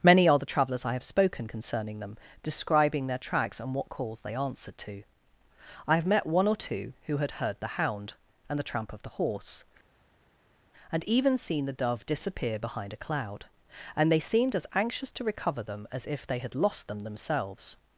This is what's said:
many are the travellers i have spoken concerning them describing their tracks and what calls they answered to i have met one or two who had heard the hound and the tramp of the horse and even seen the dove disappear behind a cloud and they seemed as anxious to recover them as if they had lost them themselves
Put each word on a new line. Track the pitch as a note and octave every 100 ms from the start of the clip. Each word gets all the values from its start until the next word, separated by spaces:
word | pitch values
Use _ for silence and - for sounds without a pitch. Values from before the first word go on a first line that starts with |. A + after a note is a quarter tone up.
many | F3+ F#3 F3
are | D3
the | -
travellers | - C3+ B2+
i | B2
have | B2
spoken | - - F#3+ - A2+
concerning | A2+ - A#2 G#2+ G#2+
them | G2+ G#2 - -
describing | D#3 - - D3+ D3+ D3
their | C3 B2+
tracks | - D#3+ A2 -
and | B2
what | C3+ -
calls | - A#2+ A2
they | G#2
answered | A#2 C#3 - - -
to | - G2+ - _ _ _ _ _ - - -
i |
have | E3 E3
met | G#3
one | - E3+ G3+
or |
two | G#3+ - G2+ G#2 -
who | - C#3+
had | C#3+
heard | - A#2+ G#2
the | A2
hound | - D3+ G#2 G#2 - _ _ -
and | D3
the |
tramp | - A#2 A2
of | G#2+
the | -
horse | - D#3 G2+ - - - _ _ _ _ _ _ _ _ _ _ - -
and | E3 F3+
even | A#3+ C4 C4
seen | - D#3 C#3
the |
dove | C3 B2 A#2+ -
disappear | D3 G3+ - A#2+ G#2+
behind | A2+ - G2+
a | A2+
cloud | - D3+ G#2+ G#2 - _ _ - - -
and | D#3+
they | D#3+
seemed | - A3+ B3+
as | G#3 -
anxious | F#3 A#3 - C4+
to | -
recover | A#3 - F3 C3
them | G#2+ G#2 G#2
as | C3 -
if | C#3+ -
they | B2
had | A#2+
lost | B2+ G#3 - -
them | G#2
themselves | G#2 G#2+ - D3 G2 G2 - - _